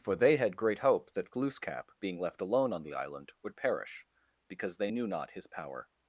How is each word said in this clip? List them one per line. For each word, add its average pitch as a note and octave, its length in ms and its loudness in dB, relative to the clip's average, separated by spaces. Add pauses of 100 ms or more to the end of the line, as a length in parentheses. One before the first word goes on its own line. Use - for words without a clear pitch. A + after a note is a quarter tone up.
For G2 140 0
they C3+ 220 6
had A2 200 0
great G#2+ 220 2
hope B2+ 320 4
that - 180 -4
Glooskap, B2+ 680 -4
being F#2 200 -4
left F2 220 -2
alone A#2 320 2
on E2+ 80 -6
the D2+ 140 -10
island, C#2+ 380 -8 (100)
would - 120 -8
perish, - 520 -4 (400)
because F#2 300 -6
they G2+ 120 0
knew A#2 180 -2
not E2 260 -4
his - 140 -12
power. C2+ 440 -12 (180)